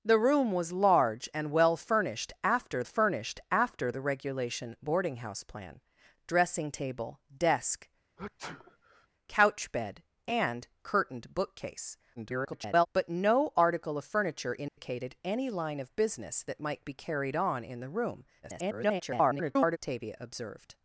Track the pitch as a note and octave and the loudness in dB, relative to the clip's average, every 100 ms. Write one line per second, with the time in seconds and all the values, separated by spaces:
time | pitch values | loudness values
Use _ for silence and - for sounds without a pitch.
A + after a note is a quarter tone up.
0 | G#3+ A3+ A#3 D4 B3 F3+ E3 F3+ G3+ E3+ | 4 4 6 4 4 0 -2 4 8 8
1 | A#2+ A2+ - D3+ D3+ D#3 E3 E3 - A3 | 6 0 -6 -4 0 6 6 4 0 0
2 | E3 A2 - - F#3 A#3+ - B2+ A#2+ - | 0 -4 -10 -4 0 0 -2 -4 -2 2
3 | G#3+ B2+ A2 - - G3 A#3+ - B2+ C3 | 2 2 -6 -12 0 2 2 0 -2 0
4 | C#3 C#3 C#3 C3+ B2 - A#2+ A2+ D3+ E3+ | -2 -2 -4 -2 -4 -4 -8 -8 -2 0
5 | F#3 A#2+ A#2 G2 - G#2+ F2+ - _ _ | 0 -4 -8 -10 -12 -12 -12 -14 _ _
6 | _ _ - F3 F3 - D3+ - C3+ B2+ | _ _ 0 2 2 0 -6 -4 -6 -4
7 | A#2 C#3 _ C3+ E3+ C#3 - - - _ | -8 -10 _ 2 4 4 0 -8 -12 _
8 | _ - G3+ _ - - - _ _ _ | _ -14 -14 _ -14 -14 -20 _ _ _
9 | _ _ - - G#3 - - B2+ G#2 - | _ _ -6 4 4 4 -6 -6 -6 -10
10 | _ _ - A#3 D#3 A#2+ - _ - G3+ | _ _ -4 -2 0 -4 -10 _ 0 0
11 | - B2 - - G3 - - - - - | 0 -8 -8 -4 -6 -6 -12 -10 -14 -16
12 | _ A#2+ A2+ B2+ C3+ - G#2 E3+ E3+ F#3+ | _ -14 -6 -6 -6 -8 2 4 4 0
13 | E3+ E3+ G3+ B3 D4+ - E3+ E3+ E3 D3 | -2 0 2 4 2 4 4 2 -4 -6
14 | - G#3+ F#3+ - B2+ B2 C#3+ _ - B2 | -2 -2 -2 -4 -6 -4 -8 _ -8 -8
15 | B2+ - F3+ A3+ C4 F#3+ D#3 C#3+ B2+ - | -8 -8 -6 -4 -4 -4 -4 -6 -8 -2
16 | A3 - F2+ - - - D3 C#3+ - C3+ | -2 -2 -8 -8 -8 -6 -6 -6 -8 -10
17 | - D3 C3+ D3 F#3+ C3 A2+ B2 C3 F#3 | -4 -2 0 0 0 -2 -6 -10 -6 -4
18 | A3+ - - _ - - F#3 G#3+ G#3 F#3+ | -4 -6 -16 _ -16 -6 -6 0 0 0
19 | - B2+ C3+ C#3 D#3+ C4+ E3 E3 - B2 | -4 4 4 4 0 2 2 0 -4 -6
20 | A2 - A#2+ - A2 G2 - - | -6 -10 -12 -8 -10 -10 -18 -20